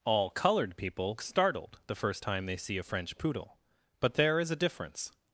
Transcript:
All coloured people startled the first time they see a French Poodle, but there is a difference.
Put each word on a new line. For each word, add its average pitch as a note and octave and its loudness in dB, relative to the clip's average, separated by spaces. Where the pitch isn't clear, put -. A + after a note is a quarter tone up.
All G#2 2
coloured D3 2
people F#2+ -2
startled D#3+ 0
the - -4
first G2+ -2
time F#2+ -2
they F#2 -4
see - -4
a F2+ -4
French F2+ -4
Poodle, C#3 -4
but B2 2
there D#3 4
is E3 0
a D#3+ 0
difference. - -4